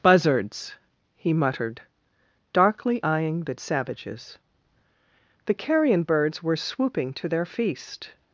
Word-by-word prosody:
"Buzzards," 160 - +4 0.4
he 170 - -1
muttered, 130 -7 -1 0.7
darkly 215 +6 +3
eyeing 155 +1 0
the 135 -5 -5
savages. - - -6 1.1
The 210 - +2
carrion 250 - +3
birds 155 +1 +1
were 165 0 +1
swooping 240 - -2
to 170 - -5
their 165 +1 0
feast. 430 - -5
170 Hz, 110 wpm, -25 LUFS, 155-230 Hz, 1.1 s, Buzzards